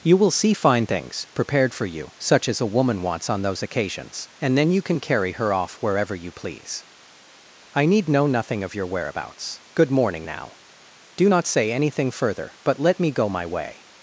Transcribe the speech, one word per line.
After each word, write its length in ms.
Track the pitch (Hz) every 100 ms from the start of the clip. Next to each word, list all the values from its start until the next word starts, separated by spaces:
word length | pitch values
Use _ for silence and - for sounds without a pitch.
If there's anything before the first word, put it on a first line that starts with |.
You 140 | 165 185
will 140 | 196
see 240 | - 214
fine 320 | 208 156 120 113
things 400 | 95 - - -
prepared 400 | - 123 139 131
for 100 | -
you, 280 | 101 80 67 -
such 320 | - 143 -
as 100 | 107
a 120 | 117
woman 320 | 110 131 101
wants 260 | 90 82 -
on 140 | 101
those 180 | 98 95
occasions, 680 | - 131 98 - - - - -
and 180 | 139 131
then 140 | 156
you 100 | 190
can 180 | - 165
carry 340 | - 120 92
her 200 | 90 110
off 220 | 95 87
wherever 400 | - 110 98 101
you 160 | 95 87
please. 540 | - 95 76 - - - - - - - - - - -
I 100 | 143
need 240 | 151 214 156
know 160 | 143
nothing 380 | 147 123 - 110
of 100 | 95
your 140 | 101 92
whereabouts. 760 | 90 76 78 62 - - - -
Good 160 | - 151
morning 360 | 135 113 82
now. 300 | 82 78 - - - - - - - -
Do 140 | 190
not 200 | 180 -
say 260 | 139 110
anything 400 | 120 151 147 131
further, 460 | - 120 90 - -
but 160 | - 131
let 220 | 160 185
me 100 | 170
go 180 | 135 107
my 180 | 92 85
way." 400 | 85 71 - - -